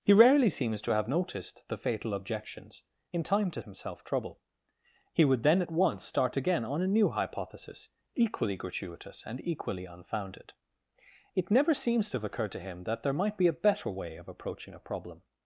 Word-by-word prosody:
He 200 - +8
rarely 245 +3 +9
seems 110 - -1
to - - +1
have 110 0 +1
noticed 135 - -2
the - - -4
fatal 110 -1 -2
objections 105 +2 -6 0.3
in 170 - 0
time 200 +2 +2
to - - -5
himself 100 -3 -8
trouble. - - -3 0.7
He 160 - +6
would 130 -4 +3
then 165 +5 +5
at 175 - -3
once 165 - +2
start 125 +6 +1
again 150 -2 +1
on 145 +8 -2
a 185 - +1
new 210 +2 +4
hypothesis, - - -5 0.3
equally 210 - +1
gratuitous 90 -1 -5
and 125 +4 -6
equally 100 - -3
unfounded. 90 +3 -7 0.8
It 185 +1 -1
never 290 +7 +6
seems 235 -4 +2
to 125 - -1
have 110 - -6
occurred 105 -1 -3
to - - -6
him 90 -1 -9
that 115 +1 -3
there 140 - +1
might 205 +7 0
be 180 - +5
a 170 - +4
better 205 - +2
way 85 -4 -7
of 85 - -15
approaching - - -8
a - - -14
problem. - - -8
135 Hz, 190 wpm, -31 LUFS, -, 0.8 s, rarely